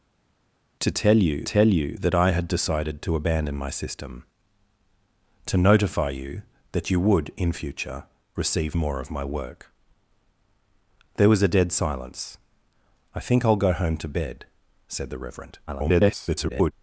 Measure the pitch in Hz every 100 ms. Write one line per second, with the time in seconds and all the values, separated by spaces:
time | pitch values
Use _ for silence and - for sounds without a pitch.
0 | _ _ _ _ _ _ _ _ 101 -
1 | 104 110 87 73 85 104 110 90 71 -
2 | 92 87 92 85 85 87 - 78 76 73
3 | - 80 82 80 73 71 67 - - -
4 | 67 64 - _ _ _ _ _ _ _
5 | _ _ _ _ - 92 92 104 101 -
6 | 71 67 67 87 - _ _ 90 - 90
7 | 98 92 73 - 87 - 73 - 67 67
8 | - _ _ - 85 - 80 82 76 69
9 | 67 71 69 73 64 - - _ _ _
10 | _ _ _ _ _ _ _ _ _ _
11 | _ - 104 104 95 95 90 - 80 69
12 | 64 - - - _ _ _ _ _ _
13 | _ - - 123 120 104 98 87 85 80
14 | 78 85 69 60 - _ _ _ _ -
15 | 65 65 64 - 65 - - 69 71 87
16 | 98 - - 80 78 - 82 _